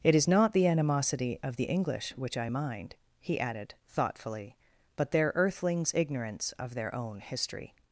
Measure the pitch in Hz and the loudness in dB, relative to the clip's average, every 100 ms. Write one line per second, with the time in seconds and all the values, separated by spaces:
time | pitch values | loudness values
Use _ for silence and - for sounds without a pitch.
0 | 165 156 143 190 220 196 180 160 151 143 | 6 6 6 6 6 6 4 4 4 2
1 | 135 127 123 - 135 120 - 180 165 110 | 0 -2 -4 -4 -6 -4 -2 0 0 -4
2 | - - 127 131 117 127 147 107 - - | -8 -8 -6 -4 -4 -4 -4 -6 -12 -16
3 | _ _ - 165 123 110 104 - _ - | _ _ -4 -2 -2 -6 -12 -16 _ -2
4 | 127 - 113 107 101 _ _ _ _ - | -2 -2 -8 -8 -10 _ _ _ _ -6
5 | 147 160 156 - 190 - 175 170 160 170 | 0 2 2 2 0 2 -2 0 0 0
6 | 151 135 113 101 - - 127 120 107 123 | 0 -2 -4 -6 -8 -8 -8 -4 -4 -4
7 | 117 101 - 127 - - - _ _ | -6 -8 -8 -6 -6 -8 -12 _ _